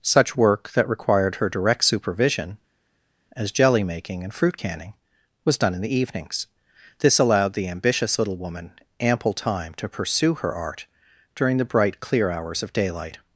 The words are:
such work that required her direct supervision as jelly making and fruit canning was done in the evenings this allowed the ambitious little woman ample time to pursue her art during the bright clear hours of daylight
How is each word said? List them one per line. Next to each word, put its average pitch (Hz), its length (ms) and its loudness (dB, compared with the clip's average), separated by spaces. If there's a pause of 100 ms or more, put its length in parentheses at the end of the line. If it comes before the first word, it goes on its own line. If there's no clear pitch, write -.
such - 340 4
work 107 360 2
that - 180 0
required 98 460 2
her 104 140 -2
direct 101 340 0
supervision 104 720 -2 (800)
as 104 160 -6
jelly 127 320 4
making 90 400 -6
and 101 80 -10
fruit 170 240 -2
canning 85 400 -10 (500)
was 151 140 2
done 92 160 2
in 90 80 -6
the 113 120 -4
evenings 120 520 -4 (540)
this - 180 6
allowed 101 360 4
the 95 140 -4
ambitious 107 500 0
little 101 180 0
woman 87 360 -10 (280)
ample 117 340 2
time 90 400 -4
to - 140 -8
pursue 156 480 0
her - 180 -4
art 82 320 -8 (480)
during 127 240 0
the 127 80 0
bright 104 340 0
clear 107 300 0
hours 82 320 -6
of 104 100 -10
daylight 85 460 -4 (180)